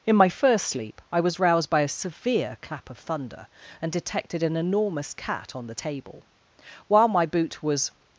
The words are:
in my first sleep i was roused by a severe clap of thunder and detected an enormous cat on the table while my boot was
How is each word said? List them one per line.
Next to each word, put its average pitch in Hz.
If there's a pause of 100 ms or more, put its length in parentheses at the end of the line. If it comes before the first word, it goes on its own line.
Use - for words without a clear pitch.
in 220
my 196
first 233
sleep 110 (120)
i 170
was 170
roused 170
by 151
a 147
severe 165
clap -
of 127
thunder 135 (340)
and 165
detected 175
an 160
enormous 180
cat -
on 123
the 113
table 135 (640)
while 220
my 175
boot 165
was 147 (260)